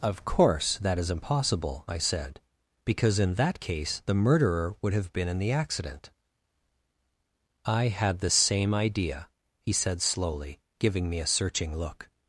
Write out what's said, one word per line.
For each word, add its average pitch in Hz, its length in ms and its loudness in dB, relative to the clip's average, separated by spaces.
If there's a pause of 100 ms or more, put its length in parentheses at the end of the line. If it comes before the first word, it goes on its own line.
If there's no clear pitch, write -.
"Of 104 240 -2
course - 540 4
that 92 200 0
is 87 100 0
impossible," 85 760 -2
I 90 100 -4
said, 71 420 -4 (460)
"because 107 340 2
in 92 160 4
that 143 240 0
case - 460 -6
the 101 80 0
murderer 101 680 4
would 101 120 0
have 101 200 -2
been 90 160 -2
in 90 100 -2
the 101 140 0
accident." 87 580 -6 (1500)
"I 113 240 0
had 98 300 0
the 90 120 -2
same 101 440 2
idea," 104 540 -2 (360)
he 107 80 -2
said 90 300 -2
slowly, 73 580 -4 (180)
giving 95 300 0
me 85 120 -4
a 80 60 -6
searching 85 500 -2
look. - 340 -8 (180)